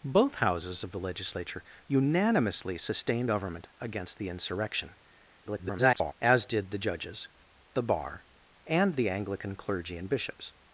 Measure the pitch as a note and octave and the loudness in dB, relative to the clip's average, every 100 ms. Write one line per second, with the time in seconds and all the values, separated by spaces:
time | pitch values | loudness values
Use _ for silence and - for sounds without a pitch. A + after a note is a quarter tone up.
0 | C#3 D#3+ C4+ - G#2+ F2 F2 F2+ F#2+ G2 | 6 6 6 2 2 2 -4 -8 -6 -4
1 | F#2 F2+ F#2 F#2 F2 F2+ - - - C3+ | -4 -4 -6 -6 -6 -10 -14 -20 0 2
2 | C#3 E3+ G#3+ G#3+ A2 - F2+ F2 - G#2+ | 4 4 4 4 2 0 -4 -4 -2 -2
3 | - A#2 B2 G#2+ F#2+ E2+ - - A#2+ G2+ | 0 0 0 0 -2 -8 -12 -12 -8 -6
4 | F2+ - F#2+ F2 - F#2 G#2+ - D#2 - | -8 -6 -6 -4 -4 -2 -2 -4 -6 -16
5 | - - - - - G#2 F#2 F#2 B2+ B2 | -20 -20 -20 -16 -8 -6 -4 4 4 4
6 | D2+ - A#2+ B2+ - A2 F#2+ G2+ G#2 E2+ | -2 0 4 4 4 -2 -2 -2 -2 -2
7 | F2 - - - - _ - - A#2 F2 | -8 -10 -12 -16 -20 _ -4 -4 2 0
8 | C#2+ F2+ - - - - - D#3+ G3 C#3 | 0 -10 -18 -20 -20 -20 0 2 4 2
9 | G#2+ F#2+ G2 G2 G2+ F#2+ - F#2+ E2+ F2 | 2 0 -2 -4 -6 -6 -2 -2 -2 -8
10 | F#2 C#3 - - - - - | -2 -2 -2 -8 -16 -16 -20